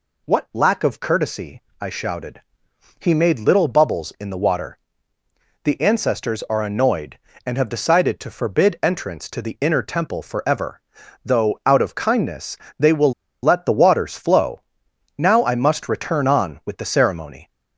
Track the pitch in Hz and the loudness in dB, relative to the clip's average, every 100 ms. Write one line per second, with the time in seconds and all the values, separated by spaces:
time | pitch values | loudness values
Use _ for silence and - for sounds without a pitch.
0 | _ _ - 202 - 110 156 202 143 - | _ _ -2 -2 -2 0 0 2 -2 -2
1 | - 175 165 - 78 123 _ _ 98 - | -2 -2 -2 -6 -12 -14 _ _ -10 -6
2 | 110 87 78 - _ _ _ _ _ _ | -6 -6 -10 -16 _ _ _ _ _ _
3 | 175 156 170 131 110 190 156 147 147 90 | 0 2 2 2 2 2 4 2 2 0
4 | 78 - 101 92 98 90 78 - _ _ | -8 -10 -8 -2 0 0 -6 -14 _ _
5 | _ _ _ _ _ _ - 143 170 226 | _ _ _ _ _ _ -4 0 0 0
6 | 131 104 120 110 - 110 104 104 131 87 | -2 -4 -4 -6 -4 -4 -2 0 2 0
7 | 76 - _ _ - 123 117 117 - 175 | -6 -16 _ _ -6 -4 -4 -4 2 2
8 | 143 - 113 - 117 98 196 - 170 180 | 2 -2 -10 -6 -2 2 0 0 -2 -2
9 | 98 80 - - 113 - 156 151 107 165 | -8 -10 -10 -8 -8 -4 0 0 -2 -6
10 | 165 85 - 104 - 139 85 - _ _ | -4 -8 -6 -6 -2 -2 -4 -8 _ _
11 | - _ - 120 110 - 131 139 101 - | -20 _ -2 0 2 0 2 4 2 -2
12 | - 247 127 71 - - - - 151 156 | -2 0 -2 -6 -14 -16 -20 0 2 4
13 | 143 123 _ _ 135 175 - 110 185 135 | 2 0 _ _ 2 2 0 4 4 4
14 | 82 - - 175 69 - _ _ _ _ | -2 -6 2 2 2 -8 _ _ _ _
15 | _ - 170 226 117 120 139 156 - 110 | _ -2 2 2 2 2 0 0 -4 -6
16 | - 156 131 139 90 71 - - - 143 | -2 -2 2 2 0 -6 -12 -10 -2 2
17 | 120 85 76 69 - _ _ | 2 0 -10 -16 -20 _ _